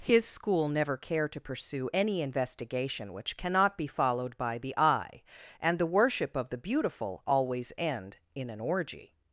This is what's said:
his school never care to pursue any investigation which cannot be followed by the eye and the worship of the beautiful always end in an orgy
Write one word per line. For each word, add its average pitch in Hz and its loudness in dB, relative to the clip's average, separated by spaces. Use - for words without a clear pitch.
his 233 6
school 165 2
never 147 0
care 156 -2
to - -8
pursue 131 -4
any 196 0
investigation 127 -4
which 95 -8
cannot 190 2
be 160 -2
followed 127 0
by 117 -4
the 131 -8
eye 147 2
and 170 0
the 170 2
worship 180 2
of 131 -2
the 123 -4
beautiful 170 -4
always 127 2
end 104 -4
in 131 -6
an 107 -8
orgy 156 -4